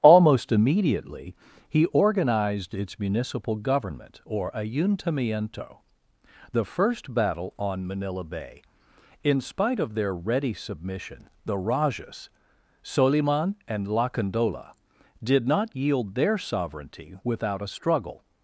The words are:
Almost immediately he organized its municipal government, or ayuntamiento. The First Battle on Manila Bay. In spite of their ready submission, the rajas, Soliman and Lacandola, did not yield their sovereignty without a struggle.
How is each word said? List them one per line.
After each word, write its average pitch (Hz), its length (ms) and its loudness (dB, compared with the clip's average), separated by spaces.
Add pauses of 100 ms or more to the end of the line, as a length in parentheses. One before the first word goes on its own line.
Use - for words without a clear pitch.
Almost 160 500 8
immediately 104 840 2 (340)
he 156 160 4
organized 117 880 2
its 98 260 -6
municipal 110 560 -2
government, 107 720 -4
or 101 260 -4
ayuntamiento. 120 1300 -2 (760)
The 117 140 0
First 208 480 -2
Battle 95 440 -2
on 95 280 -2
Manila 95 380 -4
Bay. 78 400 -10 (600)
In 143 160 2
spite 220 400 -2
of 123 140 -4
their 104 200 0
ready 113 400 -2
submission, 95 760 -10 (140)
the 104 140 -2
rajas, 123 720 -4 (520)
Soliman 147 720 2 (120)
and 104 180 -2
Lacandola, 107 840 -2 (500)
did 120 240 2
not 170 300 0
yield 131 380 -2
their 180 240 0
sovereignty 80 840 -8
without 107 400 -2
a 101 60 -8
struggle. 131 560 -4 (200)